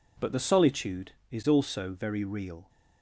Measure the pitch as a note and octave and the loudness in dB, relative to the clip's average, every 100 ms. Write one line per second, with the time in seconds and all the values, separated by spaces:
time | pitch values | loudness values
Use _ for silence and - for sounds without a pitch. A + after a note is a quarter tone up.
0 | _ - G#2+ B2 - F#3+ D#3 C#3+ G#2 F#2 | _ -6 -4 -2 2 6 6 4 -6 -8
1 | F#2 _ _ A#2 C#3 D3 - - F#2+ F#2 | -10 _ _ -4 4 4 2 -6 -8 -6
2 | G#2+ G#2 G2 G#2 F#2 E2+ F#2 _ _ _ | -6 -4 -4 -6 -8 -12 -18 _ _ _